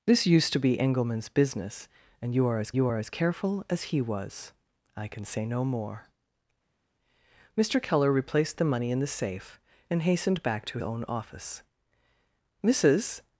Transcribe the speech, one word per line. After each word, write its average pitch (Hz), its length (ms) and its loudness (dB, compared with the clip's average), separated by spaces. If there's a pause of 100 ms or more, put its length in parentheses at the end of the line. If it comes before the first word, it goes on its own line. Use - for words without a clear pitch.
This 233 180 4
used 165 280 6
to 147 60 0
be 127 200 2
Engelman's 120 500 0
business; 127 580 -2 (360)
and 120 100 -4
you 127 140 4
are 117 120 0
as 107 140 -4
you 131 140 4
are 117 120 0
as 107 120 -6
careful 190 600 -2
as - 260 -4
he 143 60 2
was 104 520 -6 (420)
I 107 140 -8
can 104 160 -10
say 110 200 -6
no 120 200 -2
more." 110 400 -6 (1500)
Mister 220 240 2
Keller 143 320 4
replaced 143 460 0
the 165 80 0
money 120 260 0
in 127 80 0
the 139 80 -2
safe, - 540 -8 (280)
and 170 140 0
hastened 180 400 0
back 110 220 -2
to - 160 -8
own 113 260 -4
office. - 580 -8 (1000)
Missus. 196 600 2 (160)